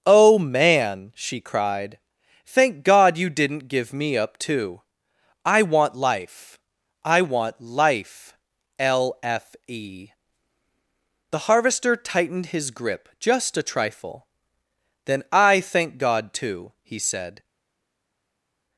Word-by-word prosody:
"Oh 215 +2 +9
Man!" 130 - +2
she 125 - -7
cried. 100 -2 -5 0.5
"Thank 260 - +2
God 190 -2 +6
you 180 +1 -2
didn't 145 -2 -2
give 130 -1 -4
me 145 0 -3
up, 105 - -4
too! 90 - -5 0.6
I 215 +2 +5
want 155 -7 +1
life! 125 -9 -5 0.5
I 165 +3 +4
want 120 -11 -3
LIFE!" 120 -3 -2 0.5
l 130 -1 0
f 115 -2 -6
e 100 -5 -14 1.2
The 155 - -4
Harvester 240 +4 +2
tightened 180 -5 -3
his 155 -6 -5
grip 120 0 -8
just 245 -2 0
a 155 - -1
trifle. - - -6 0.8
"Then 135 0 -2
I 200 -1 +6
thank 175 -7 -2
God, 110 -5 -2
too," - - -8
he - - -13
said. - - -4
150 Hz, 115 wpm, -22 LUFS, 120-185 Hz, 1.2 s, Oh